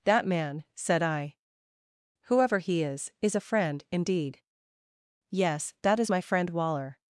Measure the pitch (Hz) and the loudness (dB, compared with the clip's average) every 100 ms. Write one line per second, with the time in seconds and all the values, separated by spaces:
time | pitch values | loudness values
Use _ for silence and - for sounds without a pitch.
0 | - 220 190 175 151 147 - - - 170 | 4 2 2 -2 -2 -8 -12 -10 0 2
1 | 165 151 143 _ _ _ _ _ _ _ | 2 -2 -6 _ _ _ _ _ _ _
2 | _ _ - 247 254 196 175 170 151 139 | _ _ 0 2 2 0 0 0 0 -4
3 | - _ 208 202 - 220 170 143 - 175 | -10 _ 0 0 0 0 0 -4 -4 -2
4 | 175 180 143 - _ _ _ _ _ _ | 0 0 -2 -8 _ _ _ _ _ _
5 | _ _ _ 190 180 151 - _ 196 214 | _ _ _ 0 0 0 -6 _ 0 2
6 | 220 185 - 185 175 170 160 151 135 135 | 2 0 0 0 0 -2 -2 -2 -6 -12
7 | _ | _